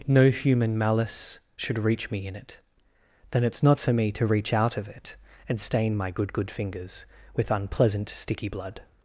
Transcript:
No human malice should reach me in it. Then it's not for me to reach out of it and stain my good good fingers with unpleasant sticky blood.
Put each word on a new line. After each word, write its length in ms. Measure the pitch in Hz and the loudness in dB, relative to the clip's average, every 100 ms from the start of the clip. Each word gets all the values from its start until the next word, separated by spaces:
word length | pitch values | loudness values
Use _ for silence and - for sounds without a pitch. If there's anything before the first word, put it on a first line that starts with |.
| - | 4
No 240 | 135 131 | 6 6
human 480 | 123 139 123 113 110 | 6 2 2 2 0
malice 600 | 107 110 113 - - - _ | 2 2 0 -2 -4 -8 _
should 220 | - - 113 | -10 -4 0
reach 320 | 107 113 - | 0 0 -2
me 160 | 101 | -8
in 100 | 98 | -8
it. 240 | 98 - - _ _ _ _ _ _ - | -12 -16 -20 _ _ _ _ _ _ -4
Then 140 | 123 | 0
it's 180 | 120 - | 0 4
not 180 | 143 143 | 4 4
for 140 | - | 2
me 220 | 117 107 | 2 0
to 140 | 101 110 | 0 0
reach 260 | 107 101 | 2 2
out 240 | 110 117 - | 0 0 -2
of 100 | 101 | -10
it 300 | - - - - - - | -14 -18 -20 -20 -20 -6
and 100 | 107 | -2
stain 360 | - 117 110 | 0 0 0
my 140 | 104 95 | 0 -4
good 220 | 90 101 | -4 -2
good 200 | - 98 | -2 -4
fingers 560 | - 101 90 92 - - - - - | -6 -6 -8 -10 -12 -14 -20 -8 -4
with 140 | 110 | 0
unpleasant 600 | 104 98 - 120 101 104 | -2 -2 2 2 2 -6
sticky 380 | - - 110 101 | -8 -6 -4 -4
blood. 360 | 101 95 - - _ | -8 -10 -14 -20 _